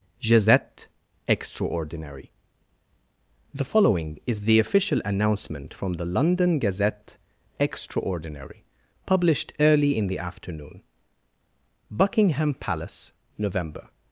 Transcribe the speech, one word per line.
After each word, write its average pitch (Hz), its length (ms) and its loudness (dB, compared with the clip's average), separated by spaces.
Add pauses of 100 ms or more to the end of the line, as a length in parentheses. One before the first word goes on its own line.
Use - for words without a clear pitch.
(240)
GAZETTE 113 640 2 (400)
EXTRAORDINARY 78 1040 -4 (1200)
The 135 120 -6
following 87 600 2
is 107 180 -2
the 110 140 6
official 139 460 2
announcement 98 720 -2
from 92 220 -4
the 85 120 -4
London 165 540 2
Gazette 101 580 -2 (400)
Extraordinary, 80 1040 -4 (420)
published 175 520 0
early 147 400 4
in 104 80 0
the 92 140 -4
afternoon: 80 640 -10 (1080)
"Buckingham 156 640 2
Palace, - 580 -6 (280)
November. 90 500 -4 (220)